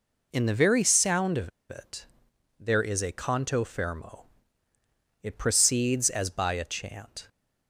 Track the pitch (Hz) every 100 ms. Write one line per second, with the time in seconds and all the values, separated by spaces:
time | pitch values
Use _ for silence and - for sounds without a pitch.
0 | _ _ _ 131 117 110 170 247 185 -
1 | 196 180 190 147 87 _ _ - - -
2 | - _ _ _ _ _ 104 110 110 98
3 | 92 - - 127 135 127 113 - 85 82
4 | - - - _ _ _ _ _ _ _
5 | _ _ 107 - 120 - - 123 120 127
6 | 123 107 95 92 90 90 85 - 98 104
7 | 101 - - _ _ _